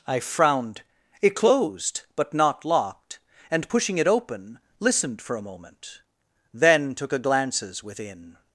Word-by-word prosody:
I 130 -1 -1
frowned 130 - 0 0.4
it 200 0 +4
closed 220 - +1
but - - -3
not 150 -2 +1
locked, 160 - -2 0.3
and 160 -1 -2
pushing 230 -5 -1
it 155 - +1
open, 130 - -1 0.2
listened 250 -1 0
for 125 - -7
a 110 - -8
moment, 95 -4 -17 0.5
then 145 +1 +4
took 140 +2 -9
a 140 - 0
glances 130 -7 -2
within. 100 -5 -15
135 Hz, 140 wpm, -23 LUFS, 105-165 Hz, 0.5 s, it